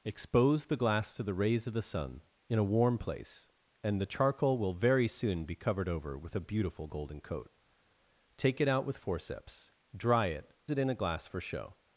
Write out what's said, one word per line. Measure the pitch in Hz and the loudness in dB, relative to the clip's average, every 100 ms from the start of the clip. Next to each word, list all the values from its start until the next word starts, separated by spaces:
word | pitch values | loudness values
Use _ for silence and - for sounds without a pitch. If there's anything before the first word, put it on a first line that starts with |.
Expose | 110 - - 120 131 151 | -6 -8 2 4 6 4
the | - 143 | 0 0
glass | 117 107 107 | 4 2 0
to | - | -6
the | 104 | -4
rays | 92 104 117 113 | 2 2 2 0
of | |
the | 110 | -4
sun, | - 92 69 65 _ _ _ | -2 -4 -4 -8 _ _ _
in | 113 | 2
a | |
warm | 101 110 123 117 | 4 4 4 2
place, | - 78 - - - _ _ _ | -2 -6 -10 -16 -18 _ _ _
and | 107 101 | 0 0
the | 95 | 0
charcoal | - 135 135 139 131 | 2 2 4 2 2
will | 98 | 0
very | 90 120 131 117 | 2 4 4 2
soon | - 113 87 | 0 0 0
be | 78 | -4
covered | 85 - 98 90 | -4 -2 0 -2
over | 82 73 69 | -2 -4 -8
with | 82 | -6
a | 104 | -8
beautiful | 80 107 92 - 78 | -2 -2 -2 -4 -8
golden | 76 73 73 | -6 -8 -10
coat. | - 78 - _ _ _ _ _ _ _ _ - | -8 -8 -8 _ _ _ _ _ _ _ _ 0
Take | 135 131 | 0 2
it | 139 | 2
out | 131 139 | 2 0
with | - | -6
forceps, | - 85 - - - - - _ _ | -4 -4 -4 -10 -10 -16 -16 _ _
dry | 92 117 117 98 | -4 2 4 2
it, | 73 - _ - | -2 -10 _ -4
it | 139 | 0
in | 131 | 0
a | |
glass | 117 92 82 - | 0 -2 -2 -4
for | 92 | -8
show. | - 69 52 - _ | -6 -8 -8 -16 _